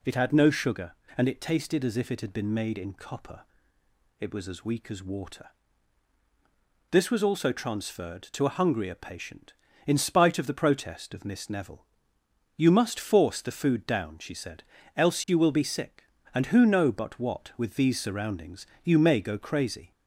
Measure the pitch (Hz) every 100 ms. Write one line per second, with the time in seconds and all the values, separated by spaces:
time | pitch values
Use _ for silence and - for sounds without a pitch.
0 | - 123 127 151 147 143 131 104 87 _
1 | _ - 127 123 - 165 - 156 127 110
2 | 120 120 110 107 104 110 110 107 98 95
3 | - - - - _ _ _ _ _ _
4 | _ _ 104 104 92 87 110 117 - 101
5 | 92 98 92 - - _ _ _ _ _
6 | _ _ _ _ _ _ _ _ _ 175
7 | 180 233 202 196 139 - 123 104 - -
8 | 85 87 - - 139 - 185 113 92 85
9 | - 87 - - - _ _ _ - 143
10 | - 190 170 175 156 139 156 139 - 82
11 | - 92 98 95 - 101 95 - _ _
12 | _ _ _ _ _ - 165 190 233 -
13 | - 208 143 - - - 147 117 - 107
14 | 80 80 - 87 90 85 _ - - -
15 | 170 - - 170 160 143 147 - - _
16 | _ _ _ 131 131 233 233 190 151 104
17 | 107 - 120 - - - 110 - 135 120
18 | 110 98 107 92 76 87 - _ - 160
19 | 165 123 101 104 - 147 123 - - _